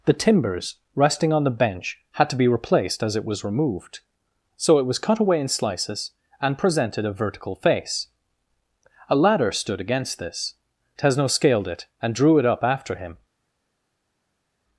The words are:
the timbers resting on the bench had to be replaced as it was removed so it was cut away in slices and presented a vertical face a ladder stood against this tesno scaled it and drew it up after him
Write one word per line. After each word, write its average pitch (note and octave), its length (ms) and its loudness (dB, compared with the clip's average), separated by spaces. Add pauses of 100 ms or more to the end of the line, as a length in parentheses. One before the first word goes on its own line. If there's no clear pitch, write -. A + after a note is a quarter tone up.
the D3+ 80 4
timbers A2+ 640 0 (180)
resting D3+ 360 2
on D3+ 120 2
the C#3 80 2
bench A2 480 -2 (140)
had D3 180 0
to C#3+ 40 -6
be B2 120 4
replaced A#2+ 560 0
as G#2+ 120 -2
it G2+ 100 -4
was G#2 180 -6
removed G#2 560 -4 (580)
so D#3 220 4
it C3 60 0
was B2+ 120 -2
cut A3 220 0
away F#3+ 200 2
in C#3 80 -4
slices - 640 -6 (320)
and C#3 160 -2
presented C#3 480 0
a G#2+ 60 -2
vertical G2 440 -6
face - 520 0 (1040)
a C#3+ 40 2
ladder D#3+ 360 4
stood - 280 -6
against B2 380 -4
this - 380 -10 (420)
tesno C#3 320 2
scaled A#2 380 2
it F2 180 -10 (160)
and A#2 140 -4
drew D3+ 240 6
it A#2+ 80 2
up A#2 160 0
after B2+ 320 -2
him F2 240 -14 (1600)